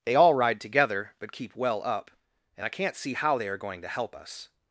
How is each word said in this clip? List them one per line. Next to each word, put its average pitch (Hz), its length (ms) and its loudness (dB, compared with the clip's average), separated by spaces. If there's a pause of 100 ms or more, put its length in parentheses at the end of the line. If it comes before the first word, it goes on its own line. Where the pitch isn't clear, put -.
They 117 100 2
all 165 180 10
ride 117 260 2
together 107 600 0
but 107 120 -10
keep 113 240 -12
well 113 280 -2
up, 110 280 -4 (460)
and 101 80 -8
I 110 60 -4
can't - 260 -4
see 135 180 -6
how 143 240 0
they 110 120 -2
are 98 100 -4
going 95 240 -8
to 90 60 -10
help 117 280 -6
us." - 340 -16 (220)